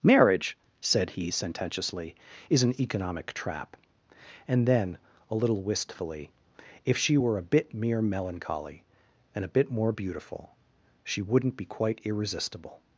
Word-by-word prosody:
"Marriage," - - +7 0.2
said - - +3
he 85 -2 -4
sententiously, 85 0 -3 0.3
"is 135 -4 +6
an 125 +2 +2
economic 95 -10 -3
trap." - - -7 0.7
And 125 -1 +3
then, 110 -9 +3 0.3
a 110 - -3
little 110 -2 +2
wistfully: 80 -7 -4 0.5
"If 125 -1 +3
she 150 -2 +5
were 120 -6 +3
a - - -4
bit 120 - +2
mere 115 +1 0
melancholy 95 -4 -4 0.5
and 105 - -3
a - - -6
bit 135 +2 +3
more 110 -2 +1
beautiful 100 -5 -8 0.5
she 100 - -2
wouldn't 130 +5 +2
be 100 - -7
quite 110 +4 -2
irresistible." 105 -3 -4
105 Hz, 140 wpm, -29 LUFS, 95-120 Hz, 0.7 s, Marriage